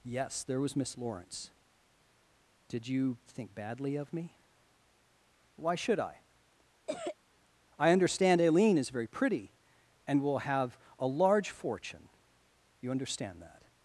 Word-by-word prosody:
"Yes, 130 +2 -4
there 130 -2 -3
was 140 0 -2
Miss 130 -3 -2
Lawrence." 115 -8 -8 1.2
"Did 120 0 -7
you 130 -2 0
think 110 -7 -12
badly 120 +7 -5
of 145 -1 -6
me?" 170 0 -8 1.2
"Why - - -1
should - - +1
I? - - -5 1.6
I 165 - +7
understand 180 0 +6
Aileen 175 +5 +7
is 130 -6 +1
very 120 -3 -3
pretty, 265 - -1 0.5
and" 140 0 +3
will 140 -2 +1
have 135 -3 -1 0.2
a 130 - -1
large 190 +9 +4
fortune. - - -8 0.7
You 125 - -6
understand 125 -9 -4
that?" 85 - -22
135 Hz, 125 wpm, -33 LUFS, 125-160 Hz, 1.6 s, I